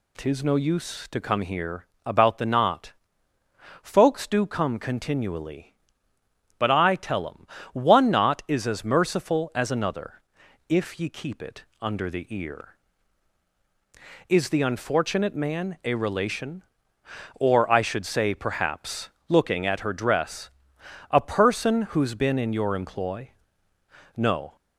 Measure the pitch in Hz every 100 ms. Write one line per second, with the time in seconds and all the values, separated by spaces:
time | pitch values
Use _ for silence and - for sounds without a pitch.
0 | _ - 131 135 143 143 143 170 - -
1 | - 127 - 104 90 92 85 87 _ _
2 | 117 110 113 - 113 117 107 85 - _
3 | _ _ _ _ _ _ - - - -
4 | 262 - - 208 202 - 151 113 - 123
5 | - 143 107 82 78 71 - _ _ _
6 | _ _ _ _ _ _ 120 143 175 185
7 | - 113 82 - - - - 127 131 233
8 | 254 120 110 147 - 139 113 104 107 143
9 | 175 185 - 160 160 123 123 123 101 78
10 | - - _ _ - _ _ 165 - -
11 | 165 - 151 - - - _ _ 110 104
12 | 92 87 85 107 80 71 - _ _ _
13 | _ _ _ _ _ _ _ _ _ -
14 | - - - 180 139 151 135 120 - 147
15 | 165 196 202 147 147 165 190 165 - 120
16 | 110 95 101 - 135 180 _ _ _ _
17 | - - - - 131 123 113 117 110 110
18 | 92 131 107 98 113 - 82 76 - -
19 | - _ _ 170 - 90 95 98 110 92
20 | 117 95 76 - - _ _ _ - -
21 | - 143 - - 226 - 226 226 214 160
22 | 131 110 135 131 113 110 104 95 92 -
23 | 92 98 135 _ _ _ _ _ _ -
24 | - - 113 82 73 _ _